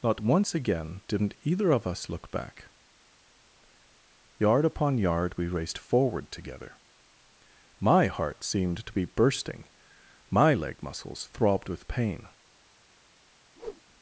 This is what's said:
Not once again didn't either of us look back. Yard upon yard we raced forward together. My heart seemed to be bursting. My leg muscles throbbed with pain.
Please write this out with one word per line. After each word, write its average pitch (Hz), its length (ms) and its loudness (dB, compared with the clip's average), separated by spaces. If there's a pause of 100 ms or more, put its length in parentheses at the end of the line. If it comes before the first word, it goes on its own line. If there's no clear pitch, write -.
Not 113 180 2
once 151 360 2
again 90 520 -2
didn't 101 340 0
either 180 300 0
of 120 140 2
us 87 240 -4
look - 220 -10
back. - 340 -8 (1700)
Yard 113 260 4
upon 147 340 0
yard 87 380 0
we 87 120 -2
raced 82 300 -4
forward 120 520 0
together. - 480 -14 (1000)
My 131 280 6
heart 82 360 -4
seemed 90 420 -2
to - 60 -14
be 92 140 0
bursting. - 640 0 (600)
My 135 240 6
leg 78 280 -4
muscles - 460 -12
throbbed 101 420 0
with - 180 -8
pain. 110 400 -4 (1700)